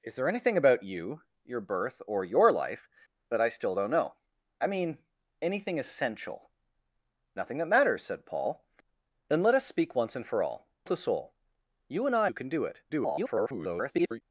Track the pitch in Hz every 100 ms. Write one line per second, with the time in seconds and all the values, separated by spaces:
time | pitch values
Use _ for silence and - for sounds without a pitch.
0 | 117 131 135 233 247 196 139 123 98 90
1 | 87 151 _ _ - 120 95 92 120 -
2 | - 104 92 123 220 104 64 - - _
3 | _ _ _ 113 117 - 107 92 101 156
4 | 85 - _ _ _ _ 185 196 170 147
5 | _ _ _ _ 165 196 202 165 127 -
6 | 131 104 - - _ _ _ _ _ _
7 | _ _ _ - 92 131 170 233 247 104
8 | - 87 - 73 85 156 _ _ _ _
9 | _ _ _ 156 208 262 - - 165 123
10 | 113 131 113 110 78 57 _ _ - 180
11 | - 85 - _ _ _ _ _ _ 160
12 | 269 233 208 - 131 156 98 - _ 151
13 | 107 - 220 107 104 110 - 85 135 170
14 | 175 233 _